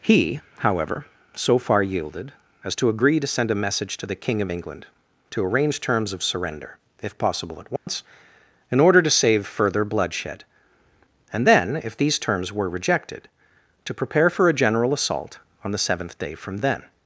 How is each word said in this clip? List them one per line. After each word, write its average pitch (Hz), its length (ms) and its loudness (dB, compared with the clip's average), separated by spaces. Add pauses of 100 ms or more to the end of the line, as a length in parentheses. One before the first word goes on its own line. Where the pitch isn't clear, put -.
He, 143 400 4 (160)
however, 92 480 0 (300)
so 123 240 2
far 104 240 4
yielded 92 500 -4 (300)
as 95 120 -6
to 127 140 2
agree 135 300 4
to 147 80 -2
send 113 240 -2
a 107 40 2
message 101 420 -4
to - 100 -12
the 98 80 -4
King 110 260 -2
of 95 100 -2
England 85 380 -8 (440)
to 101 140 -2
arrange 135 360 0
terms 110 320 0
of 92 100 -8
surrender, 78 540 -6 (260)
if - 160 -8
possible 90 400 -4
at - 120 -16
once, - 320 -8 (680)
in 123 80 2
order 180 220 6
to 156 100 -2
save 110 340 4
further 104 400 0
bloodshed, 95 600 -4 (840)
and 113 160 0
then, 143 380 4
if 110 140 -10
these 117 220 0
terms 95 340 -2
were 101 160 -2
rejected, 92 580 -2 (560)
to - 120 -8
prepare 156 340 2
for 175 200 4
a 160 40 4
general 120 400 2
assault - 460 -4 (260)
on 101 80 -4
the 101 60 -4
seventh 87 400 -4
day 80 160 -8
from 98 240 -10
then. 127 280 -2 (180)